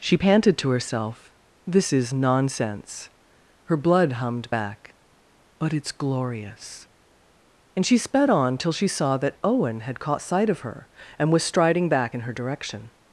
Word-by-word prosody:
She 180 - +4
panted 195 +3 +5
to 135 - 0
herself: 120 -3 -4 0.3
"This 185 0 +3
is 130 -2 +1
nonsense!" 130 -5 -1 0.6
her 165 - +1
blood 170 0 +3
hummed 120 -1 -5
back: 110 -2 -6 0.6
"But 160 0 -2
it's 150 -3 -3
glorious!" 125 -7 -6 0.9
and 185 - 0
she 245 +3 +6
sped 275 +4 +2
on 130 - +3
till 165 +1 -1
she 195 +5 0
saw 140 -7 0
that 140 +1 -3
Owen 195 - 0
had 130 +1 -9
caught 145 -1 -3
sight 200 +4 +1
of 180 - -3
her - - -13 0.3
and 150 +2 +2
was 165 -1 +5
striding 170 0 +3
back 130 -5 0
in 125 -2 -7
her 125 +2 -7
direction. 120 -3 -8
135 Hz, 160 wpm, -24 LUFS, 125-175 Hz, 0.9 s, she